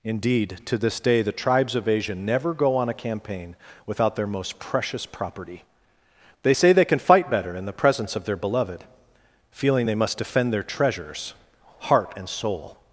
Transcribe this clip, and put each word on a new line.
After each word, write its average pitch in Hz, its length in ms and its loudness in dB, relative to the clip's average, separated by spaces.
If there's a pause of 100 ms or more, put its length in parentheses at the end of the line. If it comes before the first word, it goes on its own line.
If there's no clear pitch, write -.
Indeed, 110 600 -2
to 120 120 -2
this 110 220 -2
day 120 220 4
the 101 100 0
tribes 127 440 0
of 110 120 -2
Asia 107 280 0
never 120 380 -2
go 143 220 0
on 123 140 0
a 120 40 -4
campaign 101 600 -8 (300)
without 107 300 0
their 107 120 -2
most 98 300 -6
precious - 480 -4
property: 90 580 -10 (800)
they 139 100 6
say 175 220 6
they 180 120 8
can 147 140 2
fight 180 300 6
better 90 280 -2
in 95 80 -6
the 101 80 -6
presence 120 420 0
of 92 100 -6
their 104 120 -2
beloved, 98 480 -4 (680)
feeling 131 380 2
they 107 80 0
must 107 240 0
defend 123 340 0
their 101 100 0
treasures, 90 720 -4 (440)
heart - 380 2
and 95 120 -10
soul. 95 500 -6 (160)